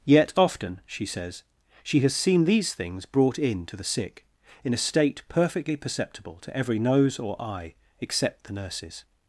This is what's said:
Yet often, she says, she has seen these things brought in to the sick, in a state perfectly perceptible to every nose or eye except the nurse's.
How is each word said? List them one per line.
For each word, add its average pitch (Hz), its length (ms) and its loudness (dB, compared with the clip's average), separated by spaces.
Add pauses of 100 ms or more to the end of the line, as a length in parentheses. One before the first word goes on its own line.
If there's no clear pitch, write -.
Yet 147 320 6
often, 104 500 0
she - 200 -8
says, 87 380 -8 (400)
she - 180 2
has 135 140 2
seen 180 300 4
these 202 300 2
things 92 300 -8
brought 131 340 2
in 110 280 -2
to - 100 -12
the 92 80 -12
sick, - 400 -6 (400)
in 123 80 0
a 117 40 0
state - 520 0
perfectly 165 480 -2
perceptible - 640 -8
to - 160 -12
every 120 220 0
nose 131 400 4
or 104 220 -8
eye 92 340 -10 (260)
except - 440 -4
the - 80 -12
nurse's. 92 520 -12 (240)